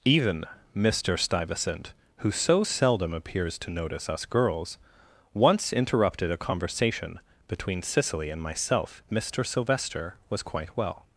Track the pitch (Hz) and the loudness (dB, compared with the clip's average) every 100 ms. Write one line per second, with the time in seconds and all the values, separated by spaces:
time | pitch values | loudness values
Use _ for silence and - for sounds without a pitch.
0 | 123 156 113 80 82 - _ 101 110 - | 6 6 4 -2 -8 -16 _ 2 2 2
1 | - 87 - 90 85 - - 80 - - | 0 0 0 -2 -2 -4 -4 -6 -12 -20
2 | _ _ 107 - - 180 214 - 131 113 | _ _ -6 -2 4 4 2 2 4 4
3 | 85 82 - 95 85 - - 85 80 78 | 0 -4 -4 -4 -4 -6 -6 -6 -4 -6
4 | - 80 - 117 120 82 85 - - _ | -6 -6 0 2 2 0 -8 -12 -20 _
5 | - _ _ 101 135 214 - 120 123 120 | -20 _ _ 6 6 6 0 0 2 4
6 | 98 - 87 85 - 92 87 - 117 - | 2 2 -2 -2 -2 -2 -4 0 0 0
7 | 85 85 _ _ - - - 92 - - | -10 -12 _ _ -10 -6 -4 -4 0 0
8 | - 80 76 78 80 78 - 123 - - | 0 -4 -4 -4 -6 -6 0 0 0 -12
9 | _ 110 - - 127 131 120 135 - - | _ -4 -2 -4 -2 -2 0 0 -2 -6
10 | 85 - _ 104 - 80 78 - 98 - | -8 -12 _ -6 -4 -6 -6 -4 -4 -6
11 | _ | _